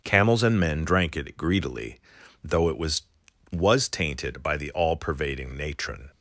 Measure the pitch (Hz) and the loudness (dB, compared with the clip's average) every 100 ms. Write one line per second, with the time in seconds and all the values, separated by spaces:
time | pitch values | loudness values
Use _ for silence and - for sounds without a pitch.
0 | - 98 104 117 117 110 85 78 80 92 | 4 4 6 4 4 4 2 0 2 2
1 | 85 80 - - 78 95 69 58 57 - | 2 -4 -10 -4 0 0 0 -8 -10 -14
2 | _ - - _ - 85 82 62 80 - | _ -20 -20 _ -2 2 2 0 -4 -4
3 | _ _ _ _ _ 87 95 131 - - | _ _ _ _ _ 0 4 4 2 -4
4 | 80 67 67 - 73 76 71 87 82 80 | -4 -4 -8 -6 -4 -4 -4 0 0 0
5 | - 71 73 67 64 67 73 73 - 50 | -4 -4 -4 -4 -10 -8 -8 -8 -10 -10
6 | 65 _ | -18 _